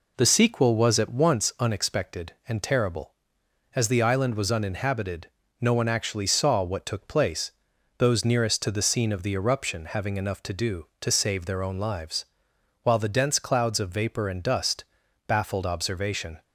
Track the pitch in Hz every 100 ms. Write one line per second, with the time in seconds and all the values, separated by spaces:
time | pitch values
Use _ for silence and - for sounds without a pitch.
0 | _ - 123 - 226 - 127 110 117 107
1 | 107 120 165 120 - - 120 104 - 104
2 | - 90 82 _ - 113 - 135 101 82
3 | - _ _ _ _ _ _ - 110 123
4 | 113 131 131 107 98 113 101 90 135 120
5 | 95 85 - _ _ _ 120 120 117 113
6 | - 107 101 - 151 110 90 92 - 104
7 | - 151 110 80 - _ _ _ _ _
8 | 123 113 113 120 113 - - 101 - 131
9 | 110 101 98 98 104 135 - 85 80 110
10 | 101 98 98 95 - 92 117 87 - _
11 | - - 107 95 87 92 95 95 107 95
12 | 78 - - _ _ _ _ _ 120 117
13 | 107 113 139 - - 127 117 107 95 104
14 | 113 - 101 92 87 120 - - - _
15 | _ _ - 110 101 98 92 85 - 90
16 | 101 101 85 82 _